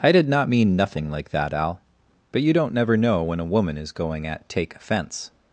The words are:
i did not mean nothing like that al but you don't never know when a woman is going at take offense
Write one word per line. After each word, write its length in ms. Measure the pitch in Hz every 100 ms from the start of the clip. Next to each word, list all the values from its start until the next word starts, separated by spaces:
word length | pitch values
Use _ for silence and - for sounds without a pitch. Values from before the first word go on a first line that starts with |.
i 80 | 143
did 160 | 180 143
not 220 | 143 131
mean 280 | 120 107
nothing 360 | 92 98 - 76
like 200 | 76 73
that 220 | 76 73
al 280 | 76 78 90 _ _ _ _ _
but 100 | 127
you 120 | 151
don't 200 | 160 151
never 220 | 120 117
know 280 | 110 120 95
when 160 | 82 85
a 60 |
woman 320 | 85 104 90 76
is 140 | 78
going 360 | - 82 78 78
at 200 | 78 _
take 280 | - 82
offense 560 | - - 107 71 - - _ _